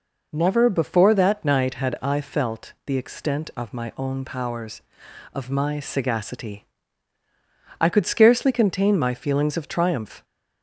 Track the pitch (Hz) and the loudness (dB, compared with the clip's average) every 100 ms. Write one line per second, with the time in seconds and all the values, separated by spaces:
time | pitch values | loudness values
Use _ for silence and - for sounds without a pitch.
0 | _ _ _ 151 175 220 240 175 - 175 | _ _ _ 0 0 4 2 2 2 4
1 | 196 202 185 208 151 139 131 - 131 - | 6 6 2 2 0 2 0 -2 -4 -2
2 | 139 143 - 151 123 110 - _ - 135 | -2 -2 -2 -2 -2 -4 -12 _ -4 -4
3 | - - 160 143 156 - 117 123 117 - | -4 -6 -4 -2 -4 -8 -6 -6 -8 -6
4 | 135 135 131 131 123 117 110 - _ _ | -4 -4 -6 -6 -4 -6 -8 -14 _ _
5 | - - - 135 120 139 143 147 - 139 | -20 -20 -10 -10 -4 -2 -2 -4 -4 -4
6 | 127 113 - 123 113 101 _ _ _ _ | -2 -2 -4 -10 -10 -12 _ _ _ _
7 | _ _ _ _ _ _ - - 175 208 | _ _ _ _ _ _ -20 -2 2 2
8 | 180 - 220 240 269 254 208 185 202 202 | 0 6 6 6 0 2 0 2 2 2
9 | 127 123 147 143 151 160 147 - 175 139 | 0 -2 -2 0 0 -2 -4 -2 0 0
10 | 107 - _ _ _ _ | -6 -14 _ _ _ _